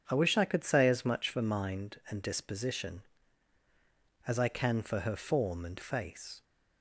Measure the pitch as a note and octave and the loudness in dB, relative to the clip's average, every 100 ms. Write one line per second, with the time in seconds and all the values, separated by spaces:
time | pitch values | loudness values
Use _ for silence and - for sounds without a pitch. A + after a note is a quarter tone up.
0 | - C3 E3+ - F#3+ F3 - D3 B2+ B2 | 0 2 4 4 2 0 4 6 8 6
1 | B2 - - B2 A2 G#2 G2 F#2+ G2+ - | 2 0 -2 -2 0 0 -2 -4 -8 -12
2 | - G#2+ G2+ F#2 - G2+ B2 - F#2 F2 | -8 -6 -4 -4 -6 -4 -4 -4 -6 -10
3 | - _ _ _ _ _ _ _ _ _ | -16 _ _ _ _ _ _ _ _ _
4 | _ _ - A#2+ B2 - B2+ A#2 - G#2+ | _ _ -4 0 0 0 0 0 0 -2
5 | G2+ G2 - D3+ G2+ F2 F2 F2+ - B2+ | -2 -4 -2 0 0 -4 -8 -10 -6 -4
6 | F2 - - - _ _ _ _ | -4 -12 -16 -16 _ _ _ _